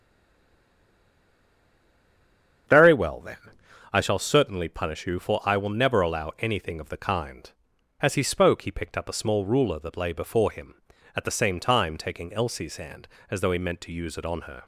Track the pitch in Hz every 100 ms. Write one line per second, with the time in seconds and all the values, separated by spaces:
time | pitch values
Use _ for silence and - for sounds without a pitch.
0 | _ _ _ _ _ _ _ _ _ _
1 | _ _ _ _ _ _ _ _ _ _
2 | _ _ _ _ _ _ _ 143 170 139
3 | 82 62 - 117 - - _ - - 101
4 | 92 98 - 151 139 95 82 - 87 78
5 | - 90 - 104 101 101 101 107 131 113
6 | 85 80 78 - 113 101 - 82 78 -
7 | - 92 71 64 - _ _ _ _ _
8 | 143 - 131 - 185 113 - - - -
9 | - - 113 104 95 131 117 78 82 -
10 | 87 82 80 117 98 - 71 - _ _
11 | - - - - 110 90 - 123 85 80
12 | - - 85 101 120 - 78 - 73 67
13 | - - - 101 95 90 90 87 - 85
14 | 85 80 82 85 - 64